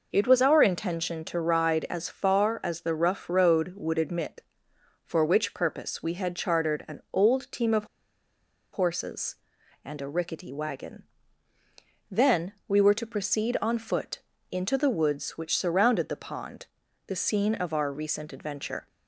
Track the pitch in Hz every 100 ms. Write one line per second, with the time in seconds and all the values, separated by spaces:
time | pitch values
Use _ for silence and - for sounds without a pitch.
0 | _ 196 208 254 269 311 220 175 202 170
1 | - 165 160 175 165 165 165 160 - 170
2 | - - 190 196 208 226 175 160 165 156
3 | 170 196 - 180 180 165 160 190 160 160
4 | 160 170 151 - _ _ _ _ _ _
5 | _ 165 156 185 - - 165 - - -
6 | 165 175 185 175 - 165 156 151 - 151
7 | _ 185 208 262 - - 226 220 214 _
8 | _ _ _ _ _ _ _ - 180 -
9 | - - - - _ _ _ _ - 147
10 | 143 160 170 160 156 139 151 139 85 -
11 | _ _ _ _ _ _ _ - _ _
12 | _ 185 277 202 196 _ _ 202 202 202
13 | 220 208 - 220 220 233 226 233 - 175
14 | - - _ _ _ 185 185 262 285 185
15 | 151 147 - - 160 - 180 175 226 208
16 | 160 147 - 139 123 - - _ _ _
17 | _ 185 - 208 202 220 175 156 147 139
18 | 156 - 156 135 151 147 - - _ _